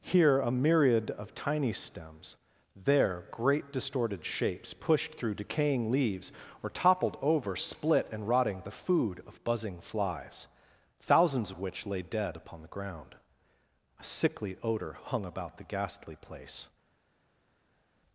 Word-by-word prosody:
Here 155 -7 +6
a 120 -3 +1
myriad 130 -4 +4
of 105 - -10
tiny 145 -4 0
stems, 80 -9 -8 0.4
there 95 -5 +2
great 140 +4 +1
distorted 120 - -2
shapes - - -2
pushed 155 0 +1
through 115 -8 -3
decaying 125 +1 0
leaves 115 -9 0 0.3
or - - -4
toppled 185 0 +4
over, 140 -10 +2
split 155 - +1
and 110 -1 -6
rotting 120 -6 +2
the 100 - -8
food 110 - 0
of - - -19
buzzing 110 -6 -2
flies, 90 -7 -4 0.5
thousands 135 - +4
of 95 - -11
which 95 +2 -5
lay 100 -2 -3
dead 100 0 -3
upon 80 0 -15
the 80 - -16
ground. 100 -5 -9 0.8
A - - -17
sickly 95 -3 +1
odor 115 -1 -2
hung - - -3
about - - -8
the - - -13
ghastly - - -5
place. - - -12
115 Hz, 135 wpm, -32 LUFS, 95-140 Hz, 0.8 s, Here